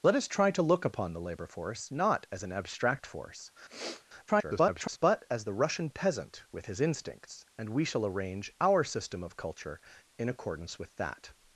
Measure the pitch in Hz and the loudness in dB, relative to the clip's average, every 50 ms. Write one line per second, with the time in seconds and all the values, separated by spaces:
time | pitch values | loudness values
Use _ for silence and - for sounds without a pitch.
0 | - 175 208 277 - - - - 196 196 - 185 170 156 180 175 - - - - | 6 6 4 4 0 0 4 4 4 6 6 4 6 6 4 4 4 -2 0 0
1 | 98 87 82 85 85 87 85 78 85 - - 87 82 92 113 - - - 131 147 | -2 -2 -2 -6 -6 -6 -6 -6 -8 -10 -8 -6 -6 -4 -6 -6 -10 -8 -2 0
2 | 185 214 147 - - _ 98 92 104 92 90 98 95 - - - - 120 135 135 | 2 2 2 0 -2 _ -10 -8 -8 -6 -6 -6 -6 -6 -4 2 2 2 2 2
3 | - - - 73 - - - - - - _ - - - - - - - - - | -4 -12 -10 -10 -10 -10 -14 -16 -18 -18 _ -20 -20 -18 -12 -10 -8 -8 -10 -12
4 | - _ - - - - 214 208 - - - 185 160 202 175 - - - - - | -16 _ -20 -20 -2 2 2 2 4 2 4 6 6 4 4 0 -6 -6 -2 4
5 | - 175 214 - - _ 123 113 107 107 98 101 139 156 - - 165 151 - - | 6 4 4 4 0 _ -4 -4 -2 -4 0 2 2 2 2 -2 -4 -6 -4 0
6 | 185 196 147 107 73 - - - - _ - 85 - - 95 92 143 165 151 - | 0 0 0 0 -8 -10 -14 -20 -18 _ -12 -10 -8 -8 -2 0 2 2 2 -2
7 | - - 55 - - - - - - _ _ - 113 107 110 139 165 - - 123 | -6 -12 -12 -12 -16 -18 -18 -18 -20 _ _ -10 -8 -2 0 0 0 0 0 0
8 | 107 101 92 98 95 92 92 98 104 - - _ 165 190 202 180 143 - - 117 | 0 0 0 -2 -2 -2 -6 -6 -8 -10 -2 _ 4 4 6 4 4 2 -2 -4
9 | - - - 90 87 85 - - - 82 80 - - 76 76 - - - - - | -4 -4 -8 -8 -8 -8 -8 -8 -8 -8 -8 -8 -10 -10 -10 -10 -14 -20 -20 -20
10 | _ _ _ - 113 123 123 - - 104 82 76 85 82 - - 98 - _ - | _ _ _ -4 -4 -4 -4 -4 -6 -6 -6 -6 -8 -12 -10 -12 -12 -12 _ -6
11 | 98 73 - - - - - _ _ - _ | -4 -4 -4 -10 -14 -20 -20 _ _ -20 _